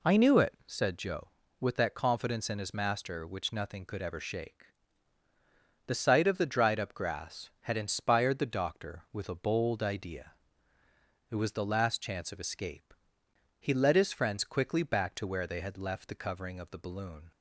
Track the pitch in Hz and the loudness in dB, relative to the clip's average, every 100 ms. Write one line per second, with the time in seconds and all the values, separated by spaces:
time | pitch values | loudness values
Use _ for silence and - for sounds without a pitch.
0 | 156 208 254 254 110 _ - - 104 87 | 6 8 8 8 6 _ -16 -2 -2 -2
1 | 98 78 - _ _ _ 127 - 113 - | -6 -6 -8 _ _ _ -2 2 0 2
2 | 131 120 120 117 - 104 98 104 101 104 | 0 2 0 -4 -4 -6 -6 -2 -2 -2
3 | - 85 82 95 - 110 101 101 95 98 | -6 -8 -6 -6 -6 -4 -6 -8 -8 -6
4 | 90 82 - 92 76 _ - _ _ _ | -6 -6 -8 -8 -10 _ -20 _ _ _
5 | _ _ _ _ _ _ _ _ - 123 | _ _ _ _ _ _ _ _ -6 0
6 | - 131 180 185 156 123 113 107 101 - | 6 6 6 2 0 4 4 4 -4 -4
7 | 90 76 80 - - _ - 110 104 - | -4 -4 -8 -14 -18 _ -4 -4 -2 -2
8 | - 117 127 135 127 107 85 - 80 85 | 4 4 4 0 -2 -2 -4 -6 -12 -12
9 | _ 107 98 87 107 113 117 113 107 101 | _ -8 -8 -4 0 2 2 0 -2 -4
10 | 87 73 - _ _ _ _ _ _ _ | -8 -12 -14 _ _ _ _ _ _ _
11 | _ _ _ 110 107 - 101 107 117 - | _ _ _ -2 -2 -2 0 2 2 0
12 | - 92 85 98 85 - 92 73 _ - | -4 -6 -6 -8 -8 -6 -8 -8 _ -20
13 | _ _ _ _ _ _ - 131 135 170 | _ _ _ _ _ _ -2 4 6 6
14 | 196 - 117 101 - - 131 160 165 104 | 4 0 -2 -2 -2 -2 0 0 0 0
15 | 92 - 98 92 87 87 92 95 95 95 | 0 -4 -4 -2 -2 -4 -6 -6 -6 -6
16 | - - 101 90 92 90 85 87 87 90 | -8 -8 -6 -6 -8 -8 -10 -10 -8 -8
17 | 95 76 82 _ | -8 -12 -18 _